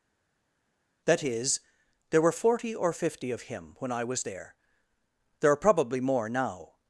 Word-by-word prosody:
That 160 0 +4
is, 130 -1 +1 0.5
there 160 - +6
were 170 +1 +5
forty 230 +6 +1
or 175 -6 0
fifty 160 -6 -4
of - - -6
him 80 -2 -12
when 130 -2 -5
I 120 0 -2
was 125 +1 -2
there. - - -9 0.8
There 150 - +6
are 145 - +4
probably 140 - +3
more 130 -4 0
now. 120 -6 -4
135 Hz, 155 wpm, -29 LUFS, 125-165 Hz, 0.8 s, there